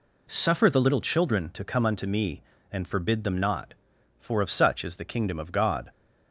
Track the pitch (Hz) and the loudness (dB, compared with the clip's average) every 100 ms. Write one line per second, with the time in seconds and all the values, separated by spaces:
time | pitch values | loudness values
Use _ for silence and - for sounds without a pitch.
0 | _ _ - - - 170 208 135 131 131 | _ _ -6 0 2 4 4 6 4 2
1 | - 160 170 104 80 - - 123 113 104 | 0 0 2 0 -2 -8 -4 0 0 0
2 | 98 104 98 73 _ _ _ 98 90 98 | -2 0 -2 -4 _ _ _ -6 -2 -2
3 | 87 113 104 92 98 85 - - _ _ | 0 0 0 0 0 -2 -8 -20 _ _
4 | _ _ - 110 98 - 143 - 85 - | _ _ -4 -2 0 2 2 2 -8 -8
5 | - 120 104 82 78 98 107 69 62 _ | -6 -2 -2 -4 -4 -2 0 -2 -8 _
6 | _ _ _ | _ _ _